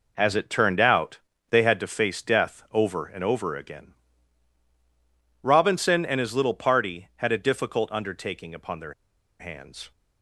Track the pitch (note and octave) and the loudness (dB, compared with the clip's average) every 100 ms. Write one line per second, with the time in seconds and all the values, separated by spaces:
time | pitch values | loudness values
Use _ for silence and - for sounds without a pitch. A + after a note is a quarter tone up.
0 | _ - G#2 G2+ - - G#2+ F#2 A#2+ F#2+ | _ 0 2 2 -2 2 2 4 4 4
1 | D#2 - _ _ _ A#2 A2+ G2+ F#2+ - | 0 -12 _ _ _ 4 4 2 -2 -2
2 | G#2 - - A2+ E2 - _ A2 G#2+ F2+ | -2 -2 0 0 0 -6 _ 0 0 -2
3 | D#2 F#2+ F#2+ A#2+ F#2 C#2+ C#2+ D2 - _ | -8 -6 -2 -2 -4 -8 -12 -18 -20 _
4 | _ _ _ _ _ _ _ _ _ _ | _ _ _ _ _ _ _ _ _ _
5 | _ _ _ _ B2 D3+ F3+ F#3 - F3 | _ _ _ _ 4 4 4 0 0 0
6 | E3+ C3 A#2 B2 C3 A2 B2+ B2+ G2+ F2 | 0 -2 -2 0 0 0 2 2 0 -10
7 | - _ A#2 A2 C3+ B2+ C3 A#2+ A2 G#2+ | -16 _ -4 0 0 -2 -2 -2 -2 -4
8 | G2 F2 G#2 F2+ E2+ E2 - E2+ D#2 C#2+ | -6 -8 -8 -8 -12 -12 -10 -10 -10 -16
9 | _ _ _ _ F2 D2 C2+ C2 - _ | _ _ _ _ -16 -16 -18 -18 -18 _
10 | _ _ | _ _